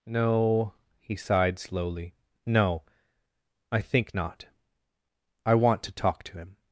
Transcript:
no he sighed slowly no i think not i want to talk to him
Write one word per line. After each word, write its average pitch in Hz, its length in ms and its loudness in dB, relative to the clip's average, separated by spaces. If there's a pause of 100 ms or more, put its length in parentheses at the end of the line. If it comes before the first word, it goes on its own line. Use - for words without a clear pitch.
no 113 680 0 (260)
he - 160 -8
sighed 92 440 0
slowly 87 560 -8 (300)
no 101 380 2 (880)
i 110 100 0
think - 360 -2
not 87 320 -8 (1000)
i 117 100 6
want 113 280 4
to - 80 -12
talk - 340 -2
to - 120 -16
him 87 200 -16 (140)